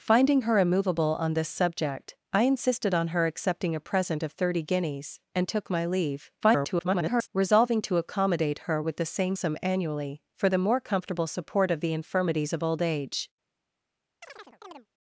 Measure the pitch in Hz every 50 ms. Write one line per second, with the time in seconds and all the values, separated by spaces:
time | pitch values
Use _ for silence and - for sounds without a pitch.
0 | - - 220 240 269 277 285 269 220 220 226 208 185 175 180 190 185 190 170 165
1 | 160 156 156 - 165 160 160 160 156 - - - 180 175 170 - 160 143 135 131
2 | _ - - _ _ _ - 196 233 262 277 240 - 254 247 - - 196 180 170
3 | 170 165 165 175 165 165 - - - 190 170 _ - 170 160 156 _ - - 190
4 | 185 - 165 151 160 147 _ - 185 180 175 170 156 - 185 185 180 156 143 139
5 | 143 - - - _ _ _ 180 180 - - 214 - - 185 170 170 170 180 190
6 | 170 147 139 143 - - _ _ - 214 233 143 143 - - 170 - 175 196 185
7 | 156 - 233 240 - - _ 190 196 185 214 214 240 233 233 220 - - 185 170
8 | 165 - - 196 196 196 185 160 160 147 147 - - - 160 151 156 160 151 -
9 | 165 - - - 185 185 190 - - 160 156 - - 185 185 190 180 156 151 147
10 | 147 139 139 - _ _ _ _ - 190 190 185 185 202 240 262 _ - 208 185
11 | - - 185 170 165 156 - 180 - - - 202 190 180 170 151 170 165 160 160
12 | 156 - - 185 185 170 151 151 151 147 - 151 165 160 165 156 175 165 156 147
13 | 139 - - - - - _ _ _ _ _ _ _ _ _ _ _ _ _ _
14 | _ _ _ _ 659 640 539 523 - 262 - _ 415 381 330 269 220 _ _ _
15 | _